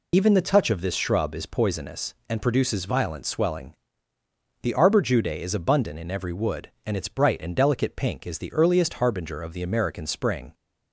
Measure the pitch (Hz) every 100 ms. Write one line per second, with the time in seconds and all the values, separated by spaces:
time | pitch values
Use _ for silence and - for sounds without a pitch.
0 | _ 185 208 202 - 202 - 92 90 -
1 | - 101 76 78 - - 107 85 71 82
2 | - _ _ 113 127 120 127 101 92 123
3 | 98 76 - - 98 78 67 - _ _
4 | _ _ _ _ _ _ 120 123 175 208
5 | 123 123 95 78 90 95 82 143 92 76
6 | 82 95 92 87 107 80 - _ - 101
7 | - - 139 87 82 87 139 139 - -
8 | - 69 87 82 - - 170 180 165 -
9 | 123 98 85 78 82 87 87 113 90 -
10 | 78 - 120 80 64 _ _ _ _